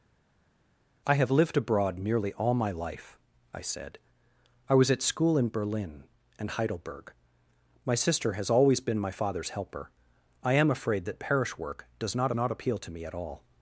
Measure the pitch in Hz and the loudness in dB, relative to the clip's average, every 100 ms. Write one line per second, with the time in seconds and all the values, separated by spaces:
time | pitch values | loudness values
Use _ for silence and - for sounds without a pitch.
0 | _ _ _ _ _ _ _ _ _ _ | _ _ _ _ _ _ _ _ _ _
1 | - 143 123 139 165 147 117 104 98 90 | 2 2 4 4 4 2 2 2 2 0
2 | 98 117 101 - 113 123 104 85 82 78 | 0 0 0 -2 0 2 0 -2 -6 -8
3 | - - _ _ _ 85 - 76 71 - | -16 -20 _ _ _ -12 -10 -10 -10 -16
4 | _ _ _ _ _ _ - 135 127 131 | _ _ _ _ _ _ 2 4 6 2
5 | - - 165 156 117 110 104 107 92 73 | 0 0 2 2 0 -2 -4 -4 -6 -12
6 | 69 _ _ - 104 - 110 90 - 71 | -20 _ _ -10 -6 -4 -4 -4 -8 -14
7 | - - _ _ _ _ _ _ - 120 | -18 -20 _ _ _ _ _ _ -2 0
8 | - 160 113 101 101 120 139 131 131 110 | 2 0 -2 -2 2 6 6 4 2 -2
9 | 98 - 104 85 - 107 90 73 71 _ | -2 -2 -4 -2 -6 -6 -8 -10 -14 _
10 | _ _ _ _ 127 135 151 127 - 101 | _ _ _ _ 0 2 2 2 0 -2
11 | 90 - - 139 120 - 76 69 - _ | -4 -8 -2 0 0 -6 -8 -10 -16 _
12 | 110 123 127 117 120 110 131 104 - 82 | -4 -2 -2 0 -2 -2 -4 -4 -6 -10
13 | 80 85 82 73 _ _ | -8 -8 -8 -10 _ _